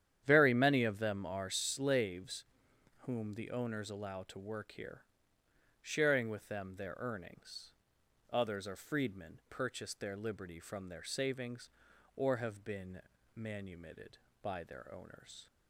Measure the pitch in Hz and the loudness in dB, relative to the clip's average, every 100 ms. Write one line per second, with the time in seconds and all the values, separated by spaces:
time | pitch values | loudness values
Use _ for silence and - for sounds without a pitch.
0 | _ _ - 151 139 120 139 139 117 98 | _ _ 8 10 10 8 8 8 4 2
1 | 107 98 87 95 92 - - - 139 135 | 0 0 -2 -4 -2 -2 -2 0 4 4
2 | 104 90 95 - - _ _ _ _ _ | 4 -2 -8 -12 -12 _ _ _ _ _
3 | - 120 107 104 107 123 120 110 104 101 | -4 -4 -4 -6 -6 -4 -2 -4 -6 -6
4 | 101 95 95 98 98 110 101 - 110 - | -6 -6 -8 -10 -8 -8 -8 -10 -10 -12
5 | _ _ _ _ _ _ _ _ - - | _ _ _ _ _ _ _ _ -4 4
6 | 151 135 113 107 - 104 95 92 95 - | 6 6 2 -4 -4 -6 -6 -6 -8 -4
7 | 123 104 85 - - - - _ _ _ | -6 -6 -10 -16 -16 -16 -16 _ _ _
8 | _ _ _ 117 113 101 98 92 - 147 | _ _ _ 0 2 -2 -6 -10 -2 0
9 | 127 98 80 - _ - 123 - 104 - | 0 -2 -14 -16 _ -4 -4 -4 -10 -6
10 | 104 101 110 98 92 82 - 104 92 82 | -6 -2 -4 -4 -8 -10 -8 -8 -8 -10
11 | - - 135 131 123 120 - _ - - | -6 -2 0 -2 -6 -8 -12 _ -20 -20
12 | - - 135 123 117 104 104 101 92 92 | -18 0 2 2 0 -4 -8 -6 -8 -12
13 | - _ _ - 110 104 98 87 82 - | -16 _ _ -8 -6 -6 -8 -10 -12 -14
14 | - - _ _ 104 92 82 65 - 95 | -16 -20 _ _ -6 -6 -8 -12 -12 -14
15 | 85 - - - - _ | -14 -18 -18 -18 -20 _